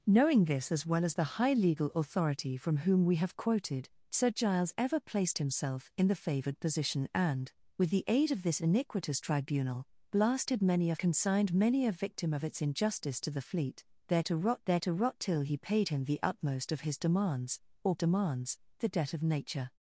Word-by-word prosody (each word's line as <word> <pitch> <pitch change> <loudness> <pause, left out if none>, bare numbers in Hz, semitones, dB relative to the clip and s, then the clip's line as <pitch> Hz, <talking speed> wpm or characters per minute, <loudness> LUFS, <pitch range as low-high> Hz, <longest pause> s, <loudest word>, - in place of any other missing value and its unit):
Knowing 235 - +7
this 140 -3 -2
as 155 -3 0
well 165 +1 +1
as 170 - +1
the 165 -4 -2
high 255 +4 +4
legal 165 - +2
authority 155 -4 -1
from 155 +3 -1
whom 185 +4 +4
we 175 0 +3
have 185 +2 -2
quoted, 180 - -1 0.2
Sir 245 -1 +3
Giles 185 -6 +1
ever 260 +7 0
placed 195 - -1
himself 135 -2 -2
in 185 - +3
the 200 - +2
favoured 140 -5 -4
position, 150 -4 0
and, 140 -8 -1 0.2
with 180 -3 +2
the 195 -1 +2
aid 285 +7 +3
of 240 - -1
this 170 -4 0
iniquitous 175 - 0
tribunal, 135 -3 -2 0.2
blasted 235 +3 +2
many 175 -2 +3
a 165 - -1
consigned 195 +2 +3
many 240 +6 +4
a 220 - +1
victim 185 -4 -3
of 145 - -4
its 155 - -4
injustice 145 - -1
to 155 - -3
the 140 -1 -4
Fleet, 135 -1 -5 0.2
there 170 -2 +3
to 170 -2 0
rot 225 +9 0
there 180 -2 +3
to 180 - -1
rot 235 +9 0
till 165 -7 0
he 145 +1 -2
paid 210 +6 0
him 145 -4 -1
the 145 +2 -2
utmost 140 -5 -2
of 145 - -4
his 150 -2 -3
demands, 165 -8 0 0.2
or 185 -2 +2
demands 165 -7 0 0.2
the 225 - -1
debt 170 -8 -2
of 160 -1 -4
nature. 140 -4 -2
170 Hz, 195 wpm, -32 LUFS, 145-200 Hz, 0.2 s, Knowing